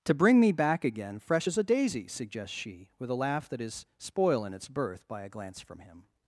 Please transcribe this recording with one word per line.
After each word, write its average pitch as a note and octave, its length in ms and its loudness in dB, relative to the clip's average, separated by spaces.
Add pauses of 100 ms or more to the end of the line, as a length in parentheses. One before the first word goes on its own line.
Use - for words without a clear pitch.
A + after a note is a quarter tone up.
"To E3 80 4
bring G3+ 260 8
me A3+ 120 8
back D#3 320 0
again G#2 360 -4
fresh E3 280 0
as F3+ 120 0
a A3 60 2
daisy," A3 440 0
suggests G#2+ 480 -10
she, F#2 340 -12 (100)
with B2 120 -8
a B2 40 -2
laugh C#3 340 -4
that A#2+ 120 -8
is A2+ 240 -10 (120)
spoil D#3 480 0
in G2 80 -8
its F#2+ 160 -14
birth C3 380 -6
by G#2 160 -10
a G2+ 60 -14
glance G2 320 -12
from - 180 -18
him. - 260 -20 (220)